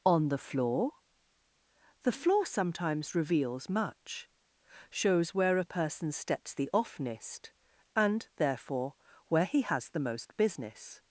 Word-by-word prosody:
"On 165 Hz, -5 st, +6 dB
the 140 Hz, -1 st, 0 dB
floor?" 130 Hz, -, 0 dB, 1.1 s
"The 255 Hz, -, +3 dB
floor 360 Hz, -, +3 dB
sometimes 170 Hz, -5 st, -1 dB
reveals 145 Hz, -6 st, +1 dB
much: 345 Hz, -, -3 dB, 0.6 s
shows 180 Hz, -3 st, +3 dB
where 185 Hz, -1 st, +5 dB
a 180 Hz, -, -4 dB
person 160 Hz, -2 st, -1 dB
steps -, -, -3 dB
the 140 Hz, 0 st, -2 dB
oftenest, 140 Hz, -, -2 dB, 0.4 s
and, 215 Hz, +1 st, +3 dB
therefore, 135 Hz, -2 st, -1 dB, 0.3 s
where 165 Hz, +1 st, +4 dB
he 285 Hz, +8 st, +3 dB
has -, -, -2 dB
the 155 Hz, -5 st, -2 dB
most 115 Hz, -1 st, -5 dB
business. 180 Hz, -, -2 dB
170 Hz, 125 wpm, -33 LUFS, 140-210 Hz, 1.1 s, On